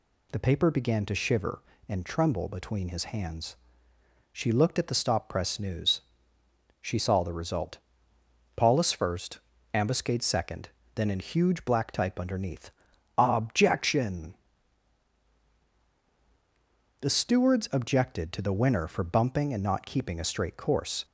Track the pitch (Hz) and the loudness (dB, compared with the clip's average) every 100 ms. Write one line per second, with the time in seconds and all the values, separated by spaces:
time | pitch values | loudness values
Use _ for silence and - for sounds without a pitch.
0 | _ _ _ 107 127 139 170 139 120 110 | _ _ _ -2 2 4 4 2 0 0
1 | 104 101 - 117 - - _ _ - 95 | 0 -2 0 0 0 -6 _ _ -6 -6
2 | 90 - 160 104 85 92 - 107 90 90 | -4 0 2 2 -4 -6 -4 -4 -4 -4
3 | - 110 87 80 - - _ _ _ _ | -6 -6 -6 -6 -12 -14 _ _ _ _
4 | _ _ _ - 123 113 170 - 165 131 | _ _ _ -4 0 4 4 2 -2 -2
5 | - 110 - - 101 - 98 87 92 - | 2 0 0 -4 -2 -4 -6 -2 0 0
6 | _ _ _ _ _ _ _ _ - 113 | _ _ _ _ _ _ _ _ -4 0
7 | - 101 87 85 82 87 80 - _ _ | 4 2 2 -6 -4 -4 -6 -12 _ _
8 | _ _ _ _ _ - 113 135 170 - | _ _ _ _ _ 2 4 4 2 0
9 | 90 87 - - _ _ _ 107 104 127 | -2 -4 -8 -14 _ _ _ 0 2 0
10 | - 120 - 85 - 82 - _ _ - | 0 0 0 0 -2 -12 -12 _ _ -2
11 | 104 95 - 165 180 175 - 117 - - | 0 0 -2 0 2 0 0 0 0 -2
12 | 95 - 90 95 95 71 - _ _ _ | -2 -2 -6 -4 -6 -8 -16 _ _ _
13 | _ - 123 117 113 - 190 - - 147 | _ 2 4 4 0 2 4 4 0 0
14 | 113 90 78 - _ _ _ _ _ _ | -2 -4 -10 -16 _ _ _ _ _ _
15 | _ _ _ _ _ _ _ _ _ _ | _ _ _ _ _ _ _ _ _ _
16 | _ _ _ _ _ _ _ _ _ _ | _ _ _ _ _ _ _ _ _ _
17 | 139 - - 247 254 254 - 139 117 131 | 0 0 4 4 4 2 2 -2 2 2
18 | 127 - 82 - 98 98 131 104 82 - | 2 -4 -6 -4 -2 2 2 2 -2 -4
19 | 87 113 123 147 147 113 101 95 - 139 | 0 2 2 0 -2 -2 -2 -2 -2 -4
20 | - 85 82 - 90 - - 139 - - | -4 -4 -4 -2 -4 -4 -2 -2 -2 -10
21 | - | -8